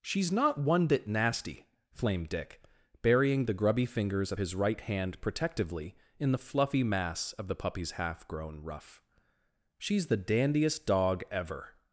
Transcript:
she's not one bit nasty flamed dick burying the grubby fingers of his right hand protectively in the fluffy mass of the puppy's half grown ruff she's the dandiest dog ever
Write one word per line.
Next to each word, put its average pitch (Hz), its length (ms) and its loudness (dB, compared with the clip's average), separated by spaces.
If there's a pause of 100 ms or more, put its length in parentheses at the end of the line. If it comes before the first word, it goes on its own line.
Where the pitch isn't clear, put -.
she's 185 300 -2
not 262 260 2
one 160 300 4
bit 143 200 2
nasty 107 600 -2 (240)
flamed 92 380 -2
dick - 320 -6 (400)
burying 135 440 4
the 110 80 0
grubby 107 320 2
fingers 98 460 0
of 95 80 -4
his 92 180 -2
right 101 260 0
hand 95 400 -4
protectively 87 760 -4 (240)
in 139 140 0
the 127 60 0
fluffy 139 440 0
mass 92 500 -2
of - 140 -10
the 90 80 -4
puppy's 90 380 -6
half 85 340 -6
grown 78 360 -10
ruff 76 400 -12 (760)
she's 202 300 -2
the 110 100 2
dandiest 143 680 2
dog 95 440 2
ever 82 440 -6 (180)